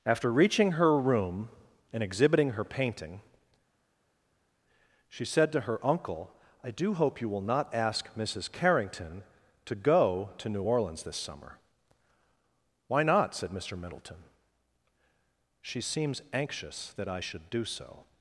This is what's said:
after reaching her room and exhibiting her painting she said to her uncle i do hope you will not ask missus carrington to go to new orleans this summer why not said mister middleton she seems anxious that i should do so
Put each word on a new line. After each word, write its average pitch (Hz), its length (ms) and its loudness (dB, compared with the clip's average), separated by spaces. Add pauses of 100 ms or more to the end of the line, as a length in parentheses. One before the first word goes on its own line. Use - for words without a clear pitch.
after 117 280 2
reaching 196 400 6
her 160 240 6
room 110 520 2 (420)
and 113 120 -2
exhibiting 139 480 4
her 107 120 -4
painting 104 580 -4 (1900)
she - 160 -8
said 156 280 2
to 151 80 0
her 113 240 -4
uncle 113 480 -2 (300)
i 123 80 -8
do 185 240 -2
hope 151 260 2
you 113 80 -2
will 101 120 -4
not 123 320 -2
ask 113 440 -2
missus 107 320 -6
carrington 98 760 -2 (420)
to 117 100 -6
go 104 640 2
to 113 100 -8
new 101 140 -2
orleans 98 420 0
this 78 160 -10
summer 69 400 -12 (1300)
why 139 140 4
not 156 320 2
said 90 180 -6
mister 92 240 -8
middleton 87 480 -12 (1400)
she - 180 -6
seems 147 420 -2 (100)
anxious - 600 -8
that 98 140 -6
i 92 120 -6
should 85 320 -10
do 120 120 -2
so - 420 -12 (160)